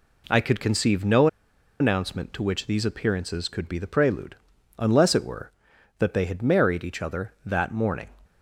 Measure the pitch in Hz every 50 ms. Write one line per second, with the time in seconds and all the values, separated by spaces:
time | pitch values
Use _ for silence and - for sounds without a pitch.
0 | _ _ _ _ _ - 113 117 - - 123 - - 107 107 - - 117 104 92
1 | 101 101 110 123 147 156 _ _ _ _ _ _ _ _ _ _ 143 117 98 95
2 | 90 - - 95 - - - - 104 98 92 - - - 104 107 110 110 - -
3 | - 113 98 90 90 - - 85 85 - - - 85 - 90 85 - - - 147
4 | 147 135 95 65 - - - _ _ _ _ _ _ _ _ - 113 110 110 139
5 | 170 180 - 120 - 60 60 53 - - _ _ _ _ _ _ _ _ _ _
6 | 110 101 - 104 92 85 95 92 110 131 175 196 139 92 87 87 87 90 - -
7 | - 82 85 87 95 - _ _ _ 101 98 87 87 - 110 110 113 104 82 -
8 | - - - _ - _ _ _